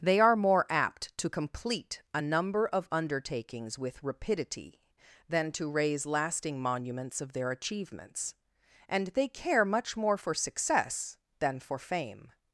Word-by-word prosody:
They 185 Hz, +4 st, +6 dB
are 225 Hz, +1 st, +10 dB
more 195 Hz, -4 st, +6 dB
apt 155 Hz, -2 st, +1 dB
to 170 Hz, -, 0 dB
complete 170 Hz, +6 st, -4 dB
a 150 Hz, -, +1 dB
number 170 Hz, +9 st, +2 dB
of 185 Hz, -1 st, -1 dB
undertakings 135 Hz, -7 st, -3 dB
with 130 Hz, +1 st, -6 dB
rapidity 140 Hz, +10 st, -4 dB, 0.4 s
than 160 Hz, -2 st, +1 dB
to 155 Hz, -1 st, -3 dB
raise 150 Hz, -1 st, +2 dB
lasting 150 Hz, -1 st, 0 dB
monuments 125 Hz, 0 st, -3 dB
of 135 Hz, -2 st, -8 dB
their 130 Hz, -1 st, -2 dB
achievements; 195 Hz, +8 st, -5 dB, 0.5 s
and 195 Hz, 0 st, +1 dB
they 265 Hz, +7 st, +2 dB
care 265 Hz, -4 st, +4 dB
much 220 Hz, +3 st, 0 dB
more 210 Hz, -2 st, +3 dB
for 160 Hz, -5 st, -3 dB
success -, -, +1 dB, 0.2 s
than 130 Hz, -1 st, 0 dB
for 135 Hz, -1 st, -6 dB
fame. 170 Hz, +1 st, -5 dB
160 Hz, 145 wpm, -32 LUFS, 135-195 Hz, 0.5 s, are